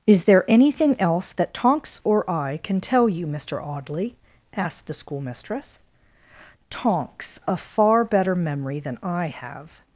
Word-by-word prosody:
"Is 205 -5 +8
there 190 +1 +6
anything 275 +4 +5
else 175 0 +1
that 175 - -2
Tonks 275 +4 +1
or 210 0 +2
I 150 -4 -3
can 195 -2 -2
tell 245 +2 +3
you, 175 -5 -3
Mister 150 -1 -6
Audley?" 150 - -7 0.4
asked 185 -5 -5
the 155 - -7
schoolmistress. 140 - -9 0.9
"Tonks - - -3
a - - +1
far 220 +2 +3
better 195 -4 +1
memory 145 -5 -3
than 135 -5 -8
I 175 -2 -3
have." 130 +3 -14
180 Hz, 145 wpm, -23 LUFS, 150-215 Hz, 0.9 s, Is